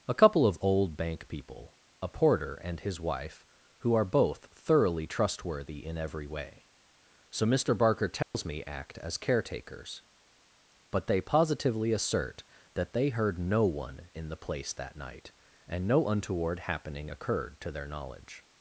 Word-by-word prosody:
A -, -, 0 dB
couple 210 Hz, -, +9 dB
of 95 Hz, -6 st, +1 dB
old 95 Hz, -5 st, +3 dB
bank 80 Hz, 0 st, -5 dB
people -, -, -12 dB, 0.2 s
a -, -, -3 dB
porter -, -, +3 dB
and 85 Hz, -1 st, -7 dB
his 95 Hz, -2 st, -5 dB
wife 85 Hz, -1 st, -5 dB, 0.3 s
who 120 Hz, -, +2 dB
are 110 Hz, -1 st, +5 dB
both 95 Hz, -, +2 dB
thoroughly 85 Hz, -, +3 dB
trustworthy 75 Hz, -1 st, -3 dB
in 80 Hz, +1 st, -6 dB
every 80 Hz, -1 st, -6 dB
way, 75 Hz, -2 st, -10 dB, 0.7 s
so 110 Hz, -, 0 dB
Mister 130 Hz, +4 st, +4 dB
Barker 110 Hz, -3 st, +4 dB
tells -, -, -4 dB
me 75 Hz, +2 st, -6 dB
act 70 Hz, -1 st, -10 dB
as -, -, -4 dB
caretakers. -, -, -3 dB, 0.9 s
But -, -, -1 dB
they 95 Hz, -, +3 dB
positively 140 Hz, -, +2 dB
assert 110 Hz, -1 st, 0 dB, 0.3 s
that 90 Hz, -, -3 dB
they 130 Hz, +5 st, +3 dB
heard 110 Hz, -8 st, 0 dB
no 105 Hz, +5 st, +3 dB
one 75 Hz, -2 st, -4 dB
in 80 Hz, -1 st, -9 dB
the 80 Hz, -, -8 dB
place -, -, -5 dB
that -, -, -10 dB
night, -, -, -13 dB, 0.3 s
and 90 Hz, +2 st, -4 dB
no 145 Hz, +9 st, +5 dB
untoward 90 Hz, -4 st, -1 dB
happening 75 Hz, -3 st, -6 dB
occurred 75 Hz, -, -4 dB
to -, -, -6 dB
their 70 Hz, -1 st, -8 dB
knowledge." 70 Hz, -2 st, -11 dB
90 Hz, 160 wpm, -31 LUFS, 75-110 Hz, 0.9 s, couple